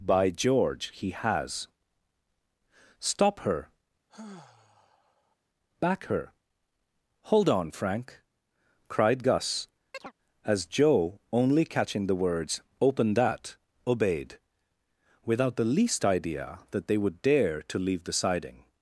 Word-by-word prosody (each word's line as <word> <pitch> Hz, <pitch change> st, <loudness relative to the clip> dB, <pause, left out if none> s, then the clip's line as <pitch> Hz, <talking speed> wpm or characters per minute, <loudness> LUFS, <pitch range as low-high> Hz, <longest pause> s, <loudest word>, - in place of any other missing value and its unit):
"By 95 Hz, 0 st, +4 dB
George, 125 Hz, +10 st, +1 dB
he -, -, -5 dB
has! -, -, -3 dB, 1.3 s
Stop 200 Hz, 0 st, +2 dB
her! -, -, -3 dB, 2.1 s
Back 185 Hz, +3 st, 0 dB
her! -, -, -3 dB, 0.9 s
Hold 215 Hz, -1 st, +4 dB
on, 85 Hz, -5 st, +1 dB
Frank!" 105 Hz, +7 st, -5 dB, 0.7 s
cried 120 Hz, +3 st, +2 dB
Gus, 130 Hz, -, +1 dB, 0.8 s
as 100 Hz, -5 st, 0 dB
Joe, 100 Hz, -, +3 dB
only 135 Hz, +7 st, +4 dB
catching 100 Hz, -7 st, -2 dB
the 95 Hz, -, +1 dB
words 85 Hz, -4 st, -2 dB, 0.2 s
"Open 125 Hz, -5 st, +3 dB
that!" -, -, 0 dB, 0.3 s
obeyed, 115 Hz, -, -1 dB, 0.8 s
without 125 Hz, +2 st, 0 dB
the 115 Hz, +1 st, +1 dB
least 235 Hz, -, +2 dB
idea 85 Hz, -8 st, -2 dB
that -, -, -4 dB
they 105 Hz, -, +2 dB
would 100 Hz, -4 st, -2 dB
dare 135 Hz, -, +3 dB
to -, -, -6 dB
leave 95 Hz, -2 st, -3 dB
the -, -, -7 dB
siding. 60 Hz, 0 st, -1 dB
105 Hz, 110 wpm, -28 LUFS, 90-130 Hz, 2.1 s, By